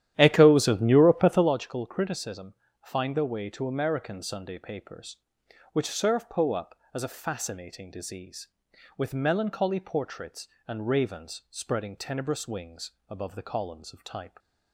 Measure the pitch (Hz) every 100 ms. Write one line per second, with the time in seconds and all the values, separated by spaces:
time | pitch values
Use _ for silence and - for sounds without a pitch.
0 | _ - 147 - 151 147 123 101 117 135
1 | 165 160 180 - 165 131 - 131 113 -
2 | 196 - - 98 95 _ _ _ - 135
3 | 131 143 143 113 101 - 131 135 156 147
4 | - 95 - 101 92 90 - 101 - -
5 | - - _ _ _ - _ 156 - -
6 | 208 233 - - 151 95 - - _ 127
7 | 131 - - 143 - 95 87 - 92 90
8 | - 95 90 - - _ _ _ - -
9 | 135 135 147 185 214 - 190 190 - 151
10 | 127 - 85 - - _ - 113 107 139
11 | 123 85 82 - _ - - 117 101 95
12 | - 135 135 147 - 104 85 82 - _
13 | _ 101 95 92 - 113 92 80 78 98
14 | - 104 87 - _ _ _